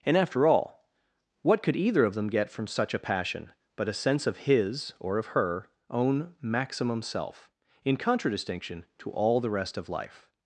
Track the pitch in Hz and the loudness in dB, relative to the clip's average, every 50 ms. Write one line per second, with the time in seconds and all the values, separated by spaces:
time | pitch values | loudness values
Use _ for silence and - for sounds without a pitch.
0 | _ 143 151 190 185 - - 123 143 160 143 95 - - - _ _ _ _ _ | _ 4 4 4 2 2 2 4 6 6 6 4 2 -2 -12 _ _ _ _ _
1 | _ _ _ _ _ _ _ _ - 151 214 214 - - - - 185 233 220 160 | _ _ _ _ _ _ _ _ 4 4 4 4 4 0 0 2 0 2 4 4
2 | 120 104 95 107 107 107 104 107 104 - - - 110 101 - - 107 - - 107 | 4 4 2 0 -2 0 2 0 0 0 -4 -8 -8 -4 -2 -2 -2 0 -2 -4
3 | - - 98 92 90 - - 80 80 87 _ _ _ _ _ - 104 104 101 - | -2 -2 -2 -2 -2 -4 -6 -8 -10 -14 _ _ _ _ _ -4 -4 -2 -2 -2
4 | - 135 139 147 - 120 101 - - 139 139 120 101 95 123 143 - - - _ | 0 0 0 2 0 -2 -4 -2 2 4 4 4 4 2 -2 -6 -10 -12 -14 _
5 | - 92 98 110 113 - - 139 104 87 87 92 - _ _ _ _ _ - 120 | -6 -2 -2 -2 -4 0 0 0 0 0 -2 -4 -8 _ _ _ _ _ -2 0
6 | 123 131 139 143 160 175 175 _ 131 113 113 123 135 - - - 135 120 117 113 | 2 2 0 0 -2 -6 -12 _ -6 -2 -2 -2 -2 -4 -4 -4 -2 -2 -2 -4
7 | 110 - - 98 76 - - - - _ _ _ _ _ _ _ _ 135 135 135 | -6 -6 -6 -6 -6 -6 -10 -16 -20 _ _ _ _ _ _ _ _ -2 -2 0
8 | - 233 247 240 - 135 104 98 - - 92 87 - - 87 85 - _ _ _ | 0 0 0 0 0 -2 -2 -2 -4 -6 -8 -8 -8 -10 -12 -12 -14 _ _ _
9 | - 101 - - 107 110 117 123 120 113 104 98 95 - - 101 87 - 87 - | -12 -8 -4 0 0 2 2 2 0 0 -2 -2 -2 -4 -6 -8 -8 -6 -6 -6
10 | - - - - _ _ _ _ _ | -6 -8 -14 -20 _ _ _ _ _